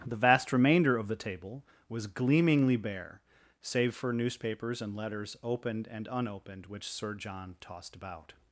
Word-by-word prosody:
The 120 -2 -6
vast 125 +3 +6
remainder 135 +1 +6
of 110 -2 -5
the 110 - -3
table 110 +5 -10 0.3
was 115 -2 -7
gleamingly 135 - +4
bare, 100 -5 -9 0.4
save 125 -1 0
for 125 +2 -4
newspapers 120 -1 -4
and 105 -2 -7
letters 105 -1 -7
opened 120 -1 -4
and 110 -1 -9
unopened 100 -6 -7
which 105 +2 -10
Sir 105 -1 -6
John 95 -3 -11
tossed - - -15
about. - - -14
115 Hz, 155 wpm, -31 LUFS, 105-125 Hz, 0.4 s, vast